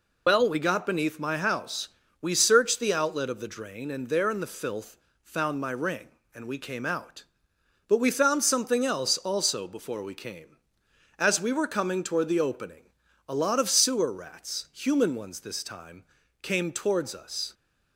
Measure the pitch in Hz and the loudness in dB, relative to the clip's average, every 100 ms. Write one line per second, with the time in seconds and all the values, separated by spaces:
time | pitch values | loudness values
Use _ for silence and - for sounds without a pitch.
0 | _ _ 180 208 240 156 165 196 - 175 | _ _ 2 4 4 2 0 0 0 0
1 | 156 151 151 156 202 160 - - - _ | -2 -2 -4 -2 -2 -2 -4 -10 -10 _
2 | _ _ 170 180 - 226 240 - 226 165 | _ _ -4 2 6 6 6 0 0 2
3 | 156 156 131 117 117 - 104 101 143 135 | 0 0 -2 -4 -8 -10 -12 -8 -8 -6
4 | 123 156 202 208 160 - 139 107 - - | 0 2 2 0 -6 -6 -6 -6 -10 -20
5 | _ _ - 160 156 143 135 127 175 139 | _ _ -8 -2 0 0 -4 -2 -4 -4
6 | - _ _ 123 117 139 - 123 135 165 | -12 _ _ -14 -8 -8 -8 -6 -4 -4
7 | - - - _ _ _ _ _ _ 220 | -8 -20 -20 _ _ _ _ _ _ 4
8 | 247 - 277 294 - 262 220 247 262 165 | 4 4 4 4 2 2 2 2 2 0
9 | 131 - 185 196 - 113 92 110 - 113 | 0 0 0 0 0 -2 -6 -10 -8 -6
10 | 98 92 120 90 76 _ _ _ _ _ | -6 -10 -12 -14 -18 _ _ _ _ _
11 | _ - 190 170 208 269 311 208 185 185 | _ 2 2 4 0 0 0 0 0 -2
12 | 175 165 156 170 147 - 101 80 _ _ | 0 0 2 2 2 -2 -10 -14 _ _
13 | _ _ - 135 170 247 214 - - 247 | _ _ -6 0 2 2 4 4 4 2
14 | 147 92 87 - - - - - 262 294 | 0 -2 -14 -16 -10 -10 -10 -4 0 4
15 | 208 120 98 90 107 - - 95 82 87 | 2 2 -8 -12 -10 -8 -10 -12 -16 -20
16 | _ _ _ _ - 190 175 - 202 185 | _ _ _ _ -2 -2 -2 -2 0 0
17 | 139 82 - - - - _ _ _ | -2 -12 -10 -8 -8 -12 _ _ _